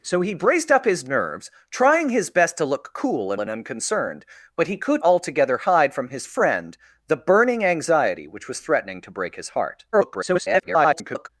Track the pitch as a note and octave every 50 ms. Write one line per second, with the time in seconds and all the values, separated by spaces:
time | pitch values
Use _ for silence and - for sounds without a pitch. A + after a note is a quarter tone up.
0 | _ - F3+ F3+ F3+ G#3 G3 D3+ E3+ A#3 E4+ E4+ D#4 - C#4 C4 C4 A#3 F#3 D#3
1 | C3 B2+ C#3 A#2+ F#2 D#2 D2 F#2 - - _ _ _ _ - - B3 C#4 D#4 E4+
2 | E4 C4+ A3+ A#3+ F3 - _ F3 F3 D#3 - - D#3+ C3 C#3+ - - - _ -
3 | - C4 G3 B2+ G2 F#2+ G2 G2+ G#2 - A2 A2+ A2+ - C3 A2+ - - A3 G3
4 | C3 F#2 D2+ D2+ - _ - - - _ _ - E3 D#3 G3+ F#3 - - D4 C#4+
5 | D#3+ E3+ F3+ F3 - E3+ C#3 D3 C#3 C3 B2+ - - F#3+ F3+ E3 D3 C3+ - -
6 | B2+ B2 C3+ C3+ - - - C4 G#3 D#3 A#2 F2+ E2+ E2 D#2 _ _ _ _ _
7 | _ _ D#3+ D3+ _ - F#3 G#3+ A#3+ B3+ A#3+ A#3 G3+ F3+ F3 D#3+ C3+ D#3+ E3 D3+
8 | B2+ G#2 F2 D#2+ D2 - G2 G2+ - - B2+ - - - D3+ B2 G2+ G2 F#2+ F2+
9 | - - F2+ G2 F2+ E2+ - F#2 F2 - - B2+ G2 - - _ _ _ - G#3
10 | F3+ - - G3 F3+ - F#3 F3+ - - G3+ F#3+ _ - - D#3+ D3 D3+ C#3+ -
11 | - - B2+ - _ - _ _